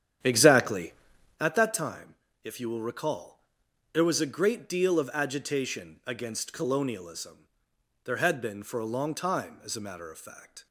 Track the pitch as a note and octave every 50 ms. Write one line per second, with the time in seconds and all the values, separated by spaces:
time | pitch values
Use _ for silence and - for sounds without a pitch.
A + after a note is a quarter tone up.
0 | _ _ _ _ - B2+ B2 A2 C#3 D3+ C3+ B2 - - A2 F#2 E2+ - - _
1 | _ _ _ _ _ _ _ _ D#3 E3 D#3+ A3+ A3+ G#3+ A3 - D#3 A#2+ F#2 E2+
2 | E2 - - _ _ _ _ _ _ A2+ - - A#2+ A2+ A#2 A2+ A2 A#2 A2+ -
3 | - - A#2 F2 E2 - - _ _ _ _ _ _ _ _ _ _ _ - D#3
4 | E3 E3+ D3+ C3 D#3+ C#3 A2 C#3+ F#3 G#3+ - - - - F3 F3+ F3+ F#3 F3+ D#3+
5 | C#3+ C3 - D3+ C#3+ C3+ C3 C#3+ B2+ - D3 C#3 C3 B2 - A2+ F2+ E2 D#2 _
6 | _ B2+ B2 A2 B2 A#2 A2 G#2 - - - - B2 B2 C3 C#3 C#3+ C3 A2+ F#2+
7 | F2+ E2+ E2 - - F2 D#2+ - _ _ _ _ _ _ _ _ _ _ _ _
8 | _ - B2 A2 D3+ F3 E3 C3 A2+ A2+ G2+ G2+ G#2 - - A#2+ A2 A2 A#2 B2+
9 | C#3+ D#3 D3+ - - F3+ F#3 D3 G2+ E2+ D#2 - - G#2+ - A2+ G#2 G2+ F#2 E2+
10 | E2+ D#2+ D#2 - - - - - - _ _ - - _